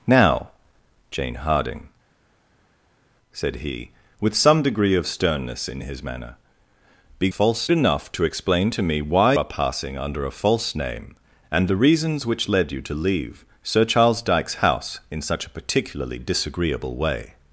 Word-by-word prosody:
"Now, - - +6 0.6
Jane 65 -3 -4
Harding," 75 +3 -2 1.4
said - - -5
he, 65 -5 -8 0.3
with 110 0 0
some 150 +7 +7
degree 105 -8 +2
of 90 - +1
sternness - - -2
in 65 +1 -9
his 65 0 -10
manner, 60 -2 -10 0.8
"be 95 - +2
false 115 - +1
enough 140 - +2
to - - -3
explain 95 +4 +1
to 115 -4 -2
me 75 -3 0
why 75 - +4
are - - +1
passing 70 0 -4
under 70 +1 -5
a 70 - -9
false 115 +3 +1
name, 65 -3 -7 0.3
and 90 +4 +2
the 95 - +1
reasons 155 +1 +3
which 115 -2 -1
led 95 -6 +2
you 65 - -6
to 75 - -8
leave 95 +5 -3 0.2
Sir 110 +1 +3
Charles 115 0 +4
Dyke's - - 0
house - - 0
in - - -7
such - - -3
a - - -20
particularly 60 0 -3
disagreeable 65 0 -3
way." - - -3
90 Hz, 155 wpm, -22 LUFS, 70-115 Hz, 1.4 s, some